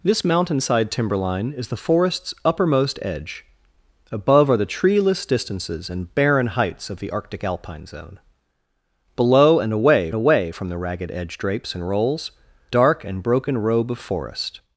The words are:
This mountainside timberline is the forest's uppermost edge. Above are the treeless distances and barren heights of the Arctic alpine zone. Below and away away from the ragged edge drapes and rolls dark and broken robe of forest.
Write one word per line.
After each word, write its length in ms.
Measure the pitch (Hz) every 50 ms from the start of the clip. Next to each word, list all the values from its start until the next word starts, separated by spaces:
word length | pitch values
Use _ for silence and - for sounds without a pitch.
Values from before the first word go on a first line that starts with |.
| -
This 220 | 175 220 - -
mountainside 640 | 180 165 175 180 - 156 135 - - 127 113 113 104
timberline 640 | - - 117 101 104 98 95 92 92 92 104 127 147
is 120 | 127 117
the 100 | - 120
forest's 560 | - - - 165 170 180 180 175 - - - - _ _
uppermost 540 | 160 165 - 190 165 139 135 135 135 - - -
edge. 420 | 101 82 73 80 - - - _ _ _ _ _ _ _ _ _ _ _ _ _ _
Above 380 | - 104 - - 139 147 147 139
are 80 | 127
the 80 | 104 104
treeless 600 | - - - - 185 202 208 196 190 190 - -
distances 640 | - 131 117 - - 101 92 - - 85 80 90 -
and 220 | 87 92 90 85 _
barren 320 | 143 143 147 143 135 123
heights 420 | 117 - 127 113 90 - - - -
of 80 | 101
the 140 | - 104 92
Arctic 320 | 87 104 - - - - -
alpine 420 | 95 90 - - - 82 76 78
zone. 340 | - - 80 80 82 98 - _ _ _ _ _ _ _ _ _ _ _ _ _ _ _ _ _ _ _
Below 440 | - 120 123 127 135 143 156 165 156
and 120 | 95 110
away 400 | 110 107 113 147 147 110 87 80
away 380 | 110 110 113 147 156 117 92 82
from 200 | 82 - 101 90
the 80 | 87 87
ragged 320 | 90 87 90 90 92 85
edge 260 | - 90 87 82 -
drapes 380 | - - 98 98 120 - - -
and 120 | 90 87
rolls 440 | 90 98 104 110 127 151 165 - - _ _ _ _ _ _ _ _
dark 340 | - 120 123 143 160 -
and 180 | - 95 95 92
broken 380 | 90 117 120 131 - - 135 117
robe 320 | 104 110 113 117 113 120
of 80 | 123 -
forest. 640 | - - 98 85 67 57 - - - - - - _ _ _